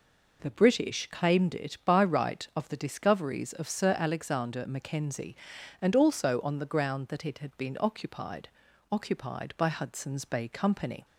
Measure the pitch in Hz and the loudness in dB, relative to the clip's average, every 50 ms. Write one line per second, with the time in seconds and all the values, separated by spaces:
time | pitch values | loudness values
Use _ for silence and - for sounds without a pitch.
0 | _ _ _ _ _ _ _ _ - 185 - - 196 247 233 - - - - - | _ _ _ _ _ _ _ _ -8 -8 2 6 6 6 6 4 -4 -4 -4 -6
1 | - - - - 180 170 175 185 185 170 135 - - - - - _ - 175 190 | -8 -8 -4 0 4 4 6 6 4 2 0 -4 -8 -10 -12 -2 _ 4 6 6
2 | 202 185 151 131 117 120 - - - - _ - - - 151 139 - 139 - - | 6 4 4 2 2 0 -4 -6 -12 -6 _ -8 -6 -6 -8 -6 -6 -6 -8 2
3 | - 196 214 196 160 139 127 123 123 - - - 151 - - - 196 190 - - | 4 4 4 4 2 -4 -4 -4 -6 -6 -8 -10 -8 -8 -4 0 2 2 2 2
4 | 165 156 165 160 - - 151 131 120 120 117 127 123 - 131 139 - - - 151 | 0 -2 -2 -4 -2 -2 -2 -2 -2 -4 -6 -6 -6 -4 -6 -6 -6 -4 -4 -4
5 | 151 143 131 - - - - - - - - - - - - _ - 190 196 262 | -4 -4 -4 -6 -8 -10 -12 -16 -18 -18 -16 -16 -16 -18 -10 _ 0 4 6 8
6 | 294 311 - - - 135 123 123 - 143 147 143 147 139 - 156 143 139 135 139 | 6 6 4 2 0 2 2 2 0 -2 -4 -4 -4 0 0 2 2 2 0 -4
7 | 135 - 143 135 - 151 131 - 151 139 _ - 131 131 135 - - 220 _ - | -4 -6 -8 -6 -6 -8 -8 -8 -12 -12 _ -6 -6 -6 -2 0 -2 -2 _ -4
8 | - - - - - - 95 78 - - _ _ _ _ _ _ _ _ 208 214 | -12 -10 -8 -10 -8 -8 -8 -10 -12 -16 _ _ _ _ _ _ _ _ -4 -4
9 | - - 196 - - 123 123 - - - - - 165 160 151 - 139 123 - - | -2 -4 -6 -4 -4 -8 -8 -8 -8 -10 -2 0 0 0 0 -2 -8 -8 -8 -10
10 | - 143 135 139 - _ - 120 117 117 - - - 202 202 - - 123 113 - | -8 -6 -6 -6 -4 _ -4 -4 -4 -6 -4 0 2 2 2 2 -2 -6 -6 -10
11 | - _ _ | -14 _ _